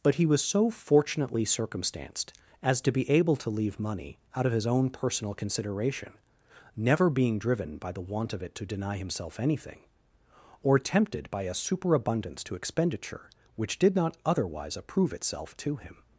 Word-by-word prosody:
But 145 -1 +5
he 170 - +4
was 150 -3 +5
so 210 +3 +4
fortunately 145 - +2
circumstanced 105 -3 -1 0.3
as 130 0 +3
to 135 - +3
be 130 0 -1
able 160 +2 +6
to 120 - -5
leave 105 -1 -2
money 105 -3 -6 0.2
out 130 0 0
of 130 - +3
his 115 0 0
own 130 +2 +3
personal 120 -5 -2
consideration, 105 +5 -2 0.6
never 150 +11 +5
being 125 -7 +2
driven 100 -10 -2
by 90 - -8
the 95 - -9
want 105 +5 -5
of 95 -4 -6
it 90 - -11
to - - -7
deny 100 -1 -5
himself 95 +2 -5
anything, 145 +4 -2 0.8
or 135 0 +6
tempted 200 - +1
by 100 -1 -4
a 90 -1 -4
superabundance 155 - 0
to 90 - -8
expenditure 165 - -3 0.3
which 110 -1 -3
did 190 +1 +6
not 165 -2 +1
otherwise 80 - -1
approve - - 0
itself - - -4
to 145 0 -3
him. - - -18
125 Hz, 170 wpm, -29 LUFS, 105-150 Hz, 0.8 s, able